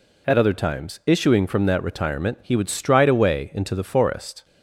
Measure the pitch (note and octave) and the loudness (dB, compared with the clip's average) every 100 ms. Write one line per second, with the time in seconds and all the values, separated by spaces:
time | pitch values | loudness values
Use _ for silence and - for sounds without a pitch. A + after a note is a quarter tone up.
0 | _ _ - A#2+ G#2+ F#2+ E2+ C#2 D#2 - | _ _ 0 2 2 0 -4 -4 -10 -6
1 | - E3+ D3+ A2+ F#2 G2+ G2 F2+ F2 - | -2 0 4 2 2 0 0 0 -2 -4
2 | D#2+ C#2+ F#2 B2 - A#2+ G2+ - - C3 | -4 -2 -4 -6 -4 -2 -2 -6 2 4
3 | C#3+ B2 G2+ D2 C#2 G2+ F#2+ F#2+ F#2+ C3 | 4 4 2 0 -4 -8 -4 -6 -2 0
4 | A2 - - - _ _ | 0 -4 -14 -20 _ _